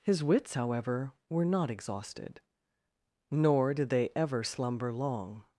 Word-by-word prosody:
His 195 -6 +2
wits, 175 - +3
however, 125 +1 -2 0.2
were 170 +1 +1
not 175 -4 +2
exhausted, 100 -1 -9 0.9
nor 145 -2 +4
did 145 -4 -1
they 125 -2 +2
ever 135 -8 0
slumber 120 0 -2
long. 110 -6 -5
130 Hz, 130 wpm, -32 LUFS, 120-150 Hz, 0.9 s, nor